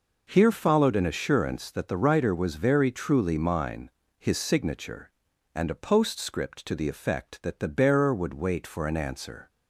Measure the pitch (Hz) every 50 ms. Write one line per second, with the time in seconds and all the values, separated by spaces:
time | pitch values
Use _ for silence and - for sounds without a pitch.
0 | _ _ _ _ _ - - 180 214 233 214 - - 175 156 156 143 135 104 101
1 | 90 82 80 - - - 147 117 78 67 64 - - - _ 92 87 - 101 90
2 | 107 143 156 160 127 110 90 80 90 90 76 76 87 120 139 147 139 131 - -
3 | - - 147 131 101 85 80 76 80 85 87 82 73 60 57 57 64 - _ _
4 | _ _ _ _ - - 90 - - - - 151 113 82 69 - - - 55 -
5 | - _ _ _ _ _ _ _ _ _ _ - 85 78 78 _ - - 208 220
6 | 226 - - - - - - - 69 - - - - - 90 73 78 71 67 -
7 | - - 85 71 - _ - - - 90 - _ 104 85 73 - 131 135 143 139
8 | 143 139 131 95 87 80 71 69 82 95 90 82 - - - - 76 78 80 80
9 | 76 67 65 - - - 58 - - _ _ _ _